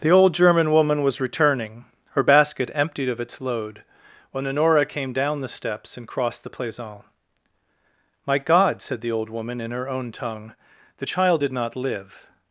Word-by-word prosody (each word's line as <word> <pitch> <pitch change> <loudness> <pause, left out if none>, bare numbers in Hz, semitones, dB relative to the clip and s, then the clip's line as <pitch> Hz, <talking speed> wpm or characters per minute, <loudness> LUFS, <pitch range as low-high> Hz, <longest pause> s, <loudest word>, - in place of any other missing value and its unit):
The 155 - +1
old 185 0 +7
German 170 -2 +5
woman 150 -2 +4
was 135 0 0
returning, 125 -5 0 0.3
her 135 - +2
basket 145 -2 +5
emptied 145 -2 -1
of 125 -1 -3
its 120 0 -7
load, 115 -5 -6 0.5
when 135 0 -5
Honora 150 +2 +4
came 135 -2 -5
down 140 +2 -1
the 130 - -5
steps 110 -2 -6
and 120 -2 -13
crossed 120 -1 -3
the - - -10
Plaisance. 110 -4 -9 1.2
"My 140 0 +1
God," 175 +7 +3
said 120 - -5
the 120 0 -3
old 110 -1 -3
woman 115 +2 -7
in 115 - -6
her 125 +2 -5
own 130 -3 -5
tongue, 110 -2 -8 0.4
"the - - -6
child 180 -4 +2
did 140 -2 -1
not 120 -2 -4
live!" 115 -7 -7
130 Hz, 180 wpm, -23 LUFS, 120-150 Hz, 1.2 s, old